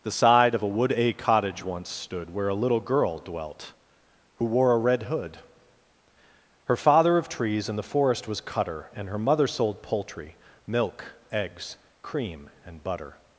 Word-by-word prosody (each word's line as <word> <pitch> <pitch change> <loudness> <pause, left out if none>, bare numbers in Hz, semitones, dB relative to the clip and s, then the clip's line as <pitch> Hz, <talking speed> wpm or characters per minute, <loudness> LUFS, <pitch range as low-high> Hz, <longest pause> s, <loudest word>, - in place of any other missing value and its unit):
the 110 - -5
side 120 +1 +7
of 110 - -2
a - - +1
wood 115 +6 +1
A 120 0 +2
cottage 110 -6 +1
once 90 -1 -7
stood, 85 -2 -8
Where 100 0 -2
a 100 - 0
little 120 +2 +1
girl 115 - 0
dwelt, 80 -4 -11 0.6
who 115 - -2
wore 125 +2 +4
a 115 - +3
red 125 0 +2
hood. - - -5 1.3
Her 125 - +2
father 165 +6 +6
of 165 -1 -1
trees 110 -7 -2
in 110 - -4
the 105 - -4
forest 130 0 +1
was 105 -1 -4
cutter, - - -5
And 100 -2 -9
her 105 - -5
mother 145 +5 +3
sold 105 -5 -2
poultry, - - -6 0.3
milk, - - -2 0.3
eggs, - - -5 0.3
cream, 75 -3 -7 0.2
and 80 -3 -17
butter. - - -8
110 Hz, 170 wpm, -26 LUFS, 100-125 Hz, 1.3 s, side